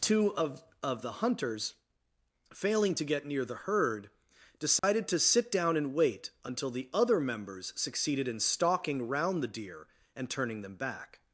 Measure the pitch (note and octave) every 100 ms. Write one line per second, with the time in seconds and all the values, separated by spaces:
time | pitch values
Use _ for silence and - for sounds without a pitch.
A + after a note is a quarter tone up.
0 | - G#3+ G#3 - D#3+ C#3 - _ C#3+ A#2+
1 | A#2+ G#2+ A#3 A#3 B2 A2 - - _ _
2 | _ _ _ _ _ - G3+ G#3+ G#3 E3+
3 | D3 D3 C#3+ C#3+ B2 A2+ - G#3 C#3 G#2+
4 | G2+ _ _ - - _ D3+ - G3 A3
5 | - E3+ - A#3 A#3 F#3 E3+ D#3+ C#3+ C#3+
6 | D3+ F#2+ - _ C3 B2 C3+ B2 B2+ F#3+
7 | A#3 G3+ C3+ A2 G2+ F#2+ F#2 - D3 -
8 | D#3 C3+ B2+ A2+ - - F3 F3+ D#3+ C#3
9 | A#2 C#3 F3 F3+ A#2+ A2 G2 D#2+ D#2 _
10 | _ B2 B2+ - B2 A2 G2 F#2 C3 G2+
11 | - - _